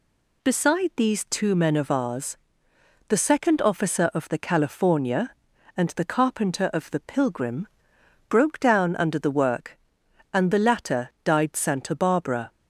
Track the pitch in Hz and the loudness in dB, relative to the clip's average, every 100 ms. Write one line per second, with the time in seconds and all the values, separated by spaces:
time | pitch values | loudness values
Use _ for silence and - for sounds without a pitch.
0 | _ _ _ _ 262 240 294 339 370 - | _ _ _ _ -2 2 0 2 -2 0
1 | 220 208 - - 208 185 165 151 139 139 | 0 0 -6 -4 0 2 2 0 0 -2
2 | 123 123 - - _ _ _ _ _ _ | -2 -6 -8 -14 _ _ _ _ _ _
3 | _ 208 - 294 339 302 214 180 185 - | _ -2 2 2 2 2 2 0 -2 0
4 | - 165 - 156 - 170 143 - 185 156 | 0 -2 -4 -8 0 0 0 0 2 2
5 | 127 127 247 _ _ _ - - 170 - | 0 -2 -4 _ _ _ -12 -2 -2 -2
6 | 165 - 254 - 196 - 185 165 - 160 | -4 0 0 0 -4 -2 -2 -2 -4 -8
7 | - - 269 175 120 123 202 _ _ _ | -4 -2 -2 -2 -4 -4 -10 _ _ _
8 | _ _ _ 214 302 - 254 208 175 175 | _ _ _ 2 2 0 2 4 2 0
9 | 165 151 147 139 135 120 - - _ _ | 0 0 0 2 0 0 -8 -20 _ _
10 | _ _ _ 196 185 208 226 233 - 127 | _ _ _ 0 2 2 2 0 -2 -4
11 | 123 _ - 156 156 - - 135 - 151 | -4 _ 0 2 0 -2 -4 -4 -4 -2
12 | 185 180 156 120 113 _ | 0 0 -2 -6 -6 _